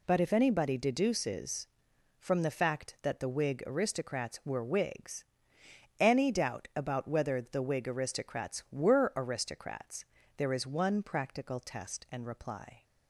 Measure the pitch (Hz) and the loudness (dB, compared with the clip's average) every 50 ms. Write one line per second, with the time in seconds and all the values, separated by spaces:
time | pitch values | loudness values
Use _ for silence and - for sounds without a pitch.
0 | _ - 180 175 175 - 208 226 262 269 214 175 151 139 131 123 123 139 120 135 | _ 4 4 4 4 4 6 6 6 6 6 4 2 2 0 2 2 0 2 4
1 | 190 233 226 - - 110 98 85 - - - - - _ _ _ _ _ _ _ | 2 2 2 0 -2 -2 -4 -4 -4 -6 -6 -6 -8 _ _ _ _ _ _ _
2 | _ _ _ _ - - 185 175 165 156 - - 180 165 151 - - - - _ | _ _ _ _ -2 0 2 2 2 0 0 2 2 2 2 -2 -8 -18 -18 _
3 | - 143 139 - - 131 127 147 151 143 135 123 - - 131 156 208 214 - - | -2 -2 -2 0 -4 -2 0 0 0 0 0 -4 -6 -4 -2 -2 -2 0 -2 -4
4 | 156 - - 131 120 117 - - _ 147 135 123 113 120 165 202 175 - - - | -6 -4 -4 -4 -4 -4 -8 -10 _ -4 -2 -2 -2 0 0 0 0 0 -4 -12
5 | - - - - - _ _ _ _ _ _ _ - - - - - _ _ _ | -12 -12 -12 -12 -14 _ _ _ _ _ _ _ -20 -20 -20 -20 -20 _ _ _
6 | 190 220 240 262 277 277 208 185 156 123 117 - - - _ 151 139 151 139 135 | 6 6 8 6 4 2 2 2 0 0 -2 -6 -12 -6 _ -4 -2 0 -2 -2
7 | - 117 147 156 143 143 131 127 117 - - 143 131 131 143 131 113 127 123 127 | -2 0 0 2 2 2 0 -2 -4 -2 -2 -2 0 0 0 -2 -2 -4 -4 -2
8 | 131 123 - - - - - 117 104 - - - - _ - 139 147 202 254 277 | -4 -4 -4 -6 -8 -6 -6 -6 -6 -6 -8 -12 -12 _ -6 2 4 6 6 6
9 | 262 - - - 131 123 120 110 - - - _ - - 53 - - _ - - | 4 2 0 -4 -4 -4 -4 -4 -4 -6 -8 _ -10 -10 -10 -10 -14 _ -16 -16
10 | - _ _ - - _ _ - 147 135 131 127 127 131 139 156 180 190 208 208 | -16 _ _ -20 -20 _ _ -2 0 0 0 0 -2 -4 -2 0 2 2 2 0
11 | 196 - - 156 135 - _ - 131 - 127 123 _ - - - 90 - - - | -2 0 -2 -2 -2 -2 _ -12 -6 -6 -6 -6 _ -8 -10 -10 -8 -8 -10 -12
12 | - _ - 123 117 120 117 _ - 127 107 98 - - - - _ _ _ _ | -10 _ -10 -8 -8 -8 -10 _ -8 -10 -10 -10 -12 -16 -20 -20 _ _ _ _
13 | _ | _